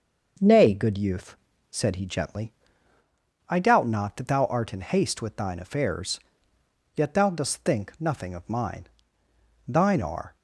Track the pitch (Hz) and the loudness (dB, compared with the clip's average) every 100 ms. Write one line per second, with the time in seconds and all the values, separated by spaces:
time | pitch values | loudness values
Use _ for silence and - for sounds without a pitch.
0 | _ _ _ _ 196 220 139 98 113 98 | _ _ _ _ 6 8 8 4 -2 0
1 | 101 92 - - _ _ _ - 110 90 | -2 -4 -8 -20 _ _ _ -4 -2 -2
2 | 95 - 85 101 110 _ _ _ _ _ | -6 -4 -6 -6 -10 _ _ _ _ _
3 | _ _ _ _ - 175 185 233 120 107 | _ _ _ _ -4 0 4 4 4 -2
4 | 104 - 127 139 135 120 113 95 95 190 | -4 -6 -2 0 2 0 -4 -8 -2 -2
5 | 202 - 110 - 98 87 87 143 123 87 | 0 -4 -8 -6 -6 -6 -8 -4 -2 -4
6 | 90 - _ _ _ _ _ _ _ - | -6 -10 _ _ _ _ _ _ _ -2
7 | 147 196 202 165 143 - - 120 98 - | 0 2 2 0 -6 -2 -2 -2 -4 -6
8 | 160 127 92 87 - 117 104 90 90 _ | -4 -4 -8 -10 -6 -4 -4 -8 -16 _
9 | _ _ _ _ _ _ - 139 196 180 | _ _ _ _ _ _ -2 2 2 0
10 | 78 78 - _ | -2 -8 -12 _